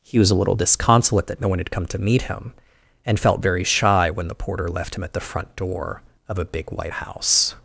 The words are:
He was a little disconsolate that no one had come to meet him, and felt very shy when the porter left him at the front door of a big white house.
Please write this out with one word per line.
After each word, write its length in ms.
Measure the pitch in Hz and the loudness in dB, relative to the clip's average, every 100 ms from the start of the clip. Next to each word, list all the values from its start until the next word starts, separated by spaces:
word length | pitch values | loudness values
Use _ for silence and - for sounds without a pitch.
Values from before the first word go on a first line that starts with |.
He 140 | _ 120 | _ 4
was 120 | 98 | 4
a 40 | |
little 200 | 95 95 | 4 2
disconsolate 720 | 101 90 - - 117 - 104 - | 2 2 2 4 4 4 0 0
that 140 | - | -2
no 60 | 98 | -2
one 120 | 92 | -2
had 120 | 87 | -2
come 140 | 104 87 | -4 -4
to 100 | 101 | -2
meet 240 | 101 127 | 2 2
him, 320 | - 98 113 - _ _ _ _ - | 0 -8 -10 -16 _ _ _ _ -2
and 140 | 104 | 2
felt 240 | 107 95 | 2 2
very 220 | 92 90 | 0 0
shy 460 | 92 - 104 98 85 | 0 2 4 4 2
when 180 | 82 87 | 0 -6
the 60 | |
porter 360 | - - 92 90 | -6 -6 -4 -4
left 260 | 87 - - | -4 -6 -6
him 80 | |
at 100 | 92 | -6
the 60 | - | -6
front 340 | - - - - | -4 -6 -6 -6
door 460 | 92 92 - - - _ - | -4 -4 -6 -8 -14 _ -6
of 100 | 95 | -4
a 80 | 78 | -4
big 240 | 82 - | -6 -6
white 240 | - - | -8 -8
house. 640 | - - - - - - - | -8 -10 -6 0 2 2 -4